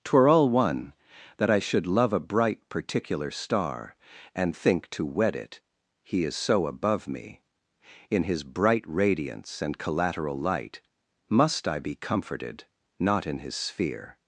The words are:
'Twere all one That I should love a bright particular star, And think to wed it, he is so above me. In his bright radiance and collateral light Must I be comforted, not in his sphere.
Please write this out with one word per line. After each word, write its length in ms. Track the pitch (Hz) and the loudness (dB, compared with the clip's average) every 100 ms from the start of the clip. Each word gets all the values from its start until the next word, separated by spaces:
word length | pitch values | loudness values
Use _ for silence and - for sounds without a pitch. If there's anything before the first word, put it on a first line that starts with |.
'Twere 240 | - 139 135 | 4 6 8
all 220 | 165 139 | 6 6
one 440 | 120 104 65 65 _ _ - - - | 4 2 -2 -8 _ _ -20 -20 -2
That 120 | 104 | 2
I 100 | 104 | 2
should 280 | - 110 87 | 2 0 2
love 260 | 98 120 | 2 2
a 60 | 98 | 0
bright 480 | 76 104 113 - _ | 0 0 0 -2 _
particular 640 | 85 - 117 - 82 73 | -8 -4 -6 -4 -4 -4
star, 640 | - - 110 82 60 55 - - - - | -8 -2 -2 -2 -6 -12 -18 -20 -20 -10
And 200 | 90 90 | -2 -2
think 360 | - - 87 - | 2 2 2 -2
to 140 | - | -6
wed 300 | 78 73 107 | -4 0 0
it, 240 | 65 53 - _ _ _ _ | -2 -12 -18 _ _ _ _
he 220 | - 95 | -4 -2
is 100 | 78 | -2
so 320 | - - 107 78 | -4 0 2 0
above 400 | 65 101 104 - | -2 -2 -2 -4
me. 340 | 65 53 - _ _ _ _ - - - | -10 -10 -20 _ _ _ _ -20 -20 -2
In 140 | 101 | 0
his 200 | 85 82 | 2 -2
bright 420 | 69 67 104 117 82 | -4 2 2 2 -2
radiance 760 | 80 101 82 69 53 - - | 0 2 2 -4 -8 -12 -6
and 160 | 76 71 | -6 -4
collateral 600 | - 78 90 82 76 69 | -2 0 0 -2 -6 -4
light 420 | 82 82 55 - _ _ _ _ _ | -2 -2 -6 -16 _ _ _ _ _
Must 380 | 110 156 - 87 | 4 4 0 -4
I 120 | 76 | -4
be 160 | 76 | -6
comforted, 680 | 71 - 107 - 62 62 57 - _ _ _ | -10 -4 -4 -2 -8 -8 -12 -20 _ _ _
not 280 | 95 104 80 | 2 2 0
in 120 | 71 | -6
his 160 | 67 | -8
sphere. 600 | - - - 82 55 50 - | -8 -8 -4 -4 -4 -12 -20